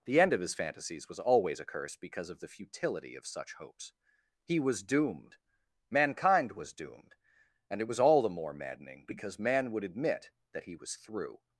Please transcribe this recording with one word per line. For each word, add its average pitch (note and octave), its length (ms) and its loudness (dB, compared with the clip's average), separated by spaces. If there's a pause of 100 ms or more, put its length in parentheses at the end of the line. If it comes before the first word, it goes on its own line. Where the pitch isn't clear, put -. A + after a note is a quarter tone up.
The C3+ 140 4
end F3+ 140 8
of G2 80 2
his F2 140 -4
fantasies D#2 520 -6
was - 120 -12
always F#2 400 4
a - 60 -10
curse C#2+ 340 -8
because F2 320 -8
of E2 100 -12
the E2 80 -12
futility E2 680 -6
of C2 100 -16
such - 280 -10
hopes. - 400 -16 (520)
He E3+ 140 2
was B2+ 240 0
doomed! A2 540 0 (520)
Mankind D3 640 4
was D#2+ 200 -10
doomed! B1 420 -14 (540)
And G#2 120 -4
it A2+ 60 -2
was A#2 140 -4
all C#3+ 220 8
the A2 80 2
more D#2+ 240 -6
maddening C#2 520 -12
because - 340 -10
Man B2+ 320 2
would G#2+ 120 -2
admit G#2 480 -4 (220)
that - 100 -8
he E2+ 120 -12
was D2+ 220 -12
through. F2 440 -8 (200)